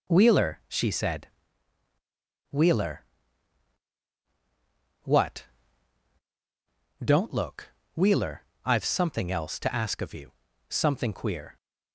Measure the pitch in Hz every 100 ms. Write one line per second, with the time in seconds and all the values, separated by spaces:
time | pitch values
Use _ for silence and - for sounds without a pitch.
0 | _ 165 226 185 85 76 _ - 113 -
1 | 92 78 - _ _ _ _ _ _ _
2 | _ _ _ _ _ 139 170 120 85 71
3 | _ _ _ _ _ _ _ _ _ _
4 | _ _ _ _ _ _ _ _ _ _
5 | - 139 80 - - _ _ _ _ _
6 | _ _ _ _ _ _ _ _ _ _
7 | 123 147 220 120 82 - - _ _ -
8 | 202 165 85 73 _ _ 127 117 - -
9 | 175 - 90 90 80 - - 117 110 -
10 | 90 78 69 _ _ _ _ - 165 135
11 | 117 - 110 82 73 - _ _ _